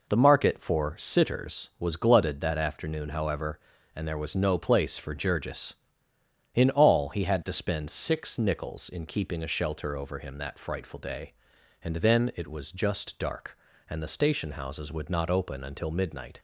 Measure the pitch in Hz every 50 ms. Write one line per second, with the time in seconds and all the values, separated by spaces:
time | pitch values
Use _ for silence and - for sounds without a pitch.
0 | _ _ 104 113 131 143 147 135 - 92 - - - - 87 78 76 73 76 -
1 | - - - 175 165 - - 50 - - - - - - _ _ 90 87 80 -
2 | - 117 120 110 82 78 73 71 76 80 80 78 78 76 - - - 78 78 78
3 | 76 73 73 78 78 76 73 71 78 78 78 _ _ _ _ _ _ _ _ 80
4 | 80 80 78 76 76 76 - 98 98 98 92 87 - - 123 104 78 69 - -
5 | - - 76 76 - 95 87 80 73 71 - - - - - _ _ _ _ _
6 | _ _ _ _ _ _ _ _ _ _ _ 120 127 131 - 139 151 127 87 76
7 | 71 73 - 104 92 90 98 90 - - 87 - - - 85 78 76 76 - -
8 | - - 160 156 - - - - 110 98 90 - - 64 - - - - - 85
9 | 80 - - 104 95 - 90 82 80 78 - - 85 78 78 - - 76 71 69
10 | 69 69 73 69 - 69 69 71 71 69 - - - - 76 69 67 - - 71
11 | 73 69 67 71 73 - _ _ _ _ _ _ _ _ _ _ - 85 80 82
12 | 82 110 117 117 120 120 - - 85 76 76 78 71 - - 92 107 101 98 -
13 | - - - _ 80 73 - - _ - - _ _ _ _ _ _ - 82 80
14 | 78 76 - - 143 156 147 - - 78 - - 67 69 71 78 76 76 73 80
15 | 76 - 90 85 82 80 90 95 92 - 71 67 65 69 71 - 82 80 80 90
16 | 95 82 65 65 60 - - -